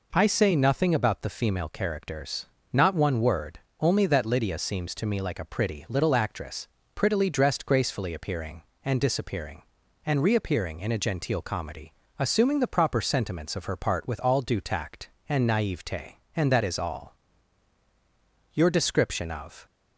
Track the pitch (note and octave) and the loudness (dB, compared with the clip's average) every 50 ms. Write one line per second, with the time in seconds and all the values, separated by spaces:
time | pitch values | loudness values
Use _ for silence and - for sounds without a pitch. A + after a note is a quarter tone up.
0 | _ _ - E3 G3+ G#3 - - G#3+ G3+ F3+ D3 C3+ C3+ C3+ - - F3+ E3 B2+ | _ _ 2 2 4 4 4 4 4 4 6 6 4 4 4 4 2 2 2 4
1 | G#2+ A#2 F#2+ _ - G2+ - - A#2 A2 F#2+ F#2 E2 D#2+ - - G#2+ F2 D#2 D2 | 2 2 0 _ -4 -6 -4 0 0 0 0 0 -2 -4 -4 -4 -4 -2 -2 -6
2 | - - D#2+ D#2 C#2+ - - - - _ _ _ _ _ - C3 D3+ F#3 F#3 E3+ | -8 -8 -10 -10 -8 -8 -10 -10 -10 _ _ _ _ _ 2 4 4 4 4 2
3 | D3 D3 C3+ A2+ A2+ B2 G2 D#2 D2 D2 - - _ _ _ _ D3+ E3 F#3+ G#3 | 2 2 2 2 2 2 2 2 -2 -8 -12 -16 _ _ _ _ 2 2 4 4
4 | G3+ E3 C#3+ C3+ G#2+ A2 A#2+ B2+ A#2 G2 E2 D#2 - - G#2 F#2 F2 E2+ - - | 4 4 4 2 2 2 0 0 0 0 -2 -4 -4 -4 -4 -4 -4 -6 -6 -4
5 | A2+ G#2+ G#2 G2 F#2+ F#2 F2 - E2+ _ - - A2 F#2+ D#2+ D2 - - A#2 C3+ | -2 -2 -2 -2 -2 -4 -6 -6 -10 _ -2 -2 -2 -2 -2 -8 -10 -4 0 0
6 | D3+ D#3+ C3+ A#2+ G#2+ - _ - D2+ - - - - _ _ _ _ _ _ - | 2 4 2 2 0 -2 _ -10 -12 -10 -10 -12 -14 _ _ _ _ _ _ 0
7 | - G#3+ G#3+ G3 G3 F#3+ C#3+ C3+ C3+ C#3+ C3 - - - C#3 C3 B2 - - - | 0 2 2 2 0 0 2 4 2 2 2 -2 0 2 2 2 2 0 -4 -4
8 | F#2+ F2 E2 D#2 - - F#2 E2 D#2+ D#2 D#2+ D#2+ _ _ _ _ _ C3+ C3+ B2 | -4 -4 -6 -6 -6 -4 -4 -4 -6 -8 -12 -16 _ _ _ _ _ -2 0 0
9 | A2+ - - - - - - F2+ D#2 D2 D2+ - - _ _ _ _ _ _ _ | 0 0 -2 -4 -6 -6 -6 -6 -6 -8 -12 -16 -20 _ _ _ _ _ _ _
10 | _ D#3+ D3 C#3 C#3 G3 A#3+ A3 - - D#3 A#2 F#2 E2 D#2 D#2+ F2+ A2 A#2 G#2+ | _ -2 0 2 2 2 2 2 0 0 -2 0 0 -2 -6 -6 -4 -4 -2 -2
11 | - A2+ F#2+ F2 - - A2 E2+ - - - F2+ D#2+ D2 D#2 D#2+ D2+ - _ _ | -2 -2 -2 -4 -4 -4 -4 -4 -2 -4 -4 -4 -4 -6 -10 -14 -14 -16 _ _
12 | _ _ _ - C#3 - - - A#3 C4+ D4 C#4+ C4 - - - E3 - - B2 | _ _ _ -4 -2 0 2 2 4 4 4 0 0 0 2 2 2 2 2 -2
13 | - - - C3+ A2 - F#2 E2 D2+ - - G2 - - F#2+ - - A2 F#2+ E2 | 0 0 0 0 -2 -2 -6 -8 -8 -8 -8 -8 -6 -6 -8 -2 0 0 0 0
14 | - - A#2 - - B2+ B2+ C#3 A#2 - B2 G2 - - G#2 E2+ D#2 - - - | -2 -4 -6 0 2 2 2 2 0 0 -2 -2 -2 -4 -4 -4 -4 -8 -14 -16
15 | - - _ _ _ - D3 C#3 B2 A2+ A2 G#2+ G#2+ G2+ F2+ E2 - - F#2+ E2+ | -18 -18 _ _ _ -2 0 0 2 2 2 2 0 -2 -2 -6 -6 -8 -8 -8
16 | - - - _ _ _ _ E3 D#3 C3+ B2+ A#2+ G#2+ F#2 E2+ - F2+ E2+ C#2+ C2 | -8 -12 -20 _ _ _ _ 0 2 4 4 4 2 0 -2 -4 -4 -4 -6 -8
17 | - - _ _ _ _ _ _ _ _ _ _ _ _ _ _ _ _ _ _ | -12 -16 _ _ _ _ _ _ _ _ _ _ _ _ _ _ _ _ _ _
18 | _ _ _ _ _ _ _ _ _ _ _ - E3 F3+ D#3+ E3+ - - - D#3 | _ _ _ _ _ _ _ _ _ _ _ 2 2 4 4 2 0 2 2 2
19 | B2+ - - - F2 E2 D#2+ D2 D2+ D#2+ - - - _ _ _ _ _ _ | 2 2 0 -6 -6 -6 -6 -8 -10 -14 -18 -20 -20 _ _ _ _ _ _